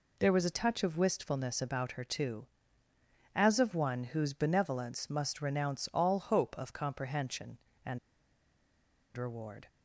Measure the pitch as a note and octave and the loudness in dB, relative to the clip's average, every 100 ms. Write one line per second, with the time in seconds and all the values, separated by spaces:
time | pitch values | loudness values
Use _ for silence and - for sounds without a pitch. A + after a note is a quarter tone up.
0 | _ _ G3 F#3 F3 - A#3 A#3 F#3 D#3+ | _ _ 4 6 2 0 -2 0 -2 2
1 | F#3 - - C#3 B2+ - B2+ C3 B2+ - | 2 0 -2 -2 -2 -2 -2 -2 -4 -6
2 | B2 - C3+ A2 B2 _ _ _ _ _ | -8 -4 -2 -4 -12 _ _ _ _ _
3 | _ _ _ - G#3 G#3+ A#3+ E3+ C#3+ B2 | _ _ _ 4 4 6 2 2 0 0
4 | B2 D#3+ D3 C#3 D3+ F3+ F#3+ B2+ A#2+ B2+ | -2 0 0 2 2 4 2 -2 -4 -8
5 | - D3 C#3+ - C#3+ C#3+ C#3+ C3+ - - | -4 -2 -2 -2 -2 0 -2 -2 -2 2
6 | F3+ G3 - G#3 B2 - C3 - D3 - | 2 2 2 2 2 -4 -10 -4 -4 -4
7 | C3 D3 C3 - A#2+ A2+ _ _ - B2 | -4 -2 -2 -6 -10 -14 _ _ -8 -8
8 | _ _ _ _ _ _ _ _ _ _ | _ _ _ _ _ _ _ _ _ _
9 | _ B2 B2 A#2 G#2+ G2+ - _ | _ -8 -6 -6 -10 -12 -18 _